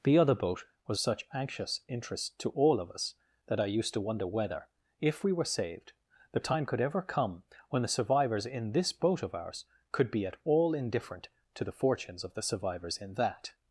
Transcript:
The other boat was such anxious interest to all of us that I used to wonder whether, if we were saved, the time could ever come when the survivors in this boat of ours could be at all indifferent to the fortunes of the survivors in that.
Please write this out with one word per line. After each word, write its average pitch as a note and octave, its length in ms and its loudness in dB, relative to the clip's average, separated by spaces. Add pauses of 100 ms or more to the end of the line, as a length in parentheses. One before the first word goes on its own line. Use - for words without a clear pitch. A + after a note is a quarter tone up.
The C#3 140 8
other C#3+ 180 6
boat F#2 300 -2 (220)
was G#2+ 120 0
such - 340 0
anxious C3 540 -4
interest - 520 -6
to - 120 -2
all C3+ 300 4
of F2 100 -8
us - 240 -8 (320)
that G#2+ 140 0
I G2+ 60 2
used G#2+ 260 0
to A2 80 0
wonder G#2 260 -2
whether, F#2+ 400 -4 (320)
if D3+ 240 0
we G3 80 2
were E3+ 140 0
saved, - 480 -6 (400)
the A#2+ 80 0
time C3 240 0
could A#2+ 160 -2
ever D3+ 200 0
come G2 440 -2 (240)
when B2+ 140 2
the A2 60 -2
survivors A#2+ 560 2
in A#2 280 -4
this F3 180 2
boat F3 320 2
of F#2 120 -6
ours F2 300 -8 (280)
could B2 180 2
be G#2 160 0
at F2+ 160 -8
all D#3+ 320 4
indifferent A#2 540 -4 (260)
to - 100 -4
the G2 80 -6
fortunes G#2 520 0
of F2 100 -12
the A2 80 -6
survivors F2+ 540 -4
in G2 160 -12
that. G#2 400 -2 (180)